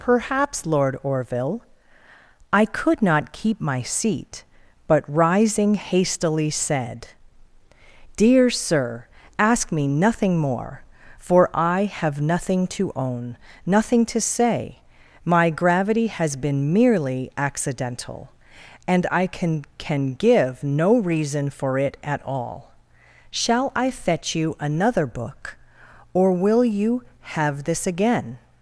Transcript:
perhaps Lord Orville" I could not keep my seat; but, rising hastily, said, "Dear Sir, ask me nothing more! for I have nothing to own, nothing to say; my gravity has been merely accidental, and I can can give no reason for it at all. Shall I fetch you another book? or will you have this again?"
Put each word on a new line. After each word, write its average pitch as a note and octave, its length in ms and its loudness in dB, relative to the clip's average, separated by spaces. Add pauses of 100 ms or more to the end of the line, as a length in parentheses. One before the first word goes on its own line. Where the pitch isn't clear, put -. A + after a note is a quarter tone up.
perhaps C4 640 0
Lord C#3 380 0
Orville" C3+ 580 -4 (920)
I G#3 120 6
could - 380 -2
not D#3 300 2
keep - 280 -4
my C3+ 220 -4
seat; - 600 -4 (440)
but, D3+ 200 4
rising G#3 680 2
hastily, E3 760 -2
said, A#2+ 600 -4 (1040)
"Dear B3 340 6
Sir, B2 560 -2 (320)
ask A3+ 340 2
me D3 160 0
nothing F3 520 2
more! B2+ 420 -4 (380)
for F3+ 320 4
I F3 340 0
have D3 360 -4
nothing F3+ 460 0 (100)
to F#3+ 180 -2
own, B2 420 -6 (280)
nothing A3 400 4
to A3+ 160 -4
say; G3 560 -2 (480)
my E3+ 240 4
gravity F#3+ 560 2
has D#3+ 300 -2
been C#3+ 360 -2
merely E3 640 2
accidental, B2+ 960 -6 (540)
and F3+ 240 2
I F3+ 160 0
can D#3+ 400 -4 (140)
can C#3 340 -2
give D#3 480 2
no D#3 340 2
reason D3+ 540 -2
for C3+ 300 -2
it C#3 240 -2
at D3 200 -6
all. B2+ 480 -10 (600)
Shall B3 420 -2
I B3+ 160 -2
fetch - 460 -4
you D#3+ 240 -2
another D#3 480 0
book? - 500 -12 (560)
or F#3 200 4
will G#3 300 2
you A3+ 380 0 (200)
have D3 420 -4
this E3 240 -2
again?" E3+ 500 -2 (240)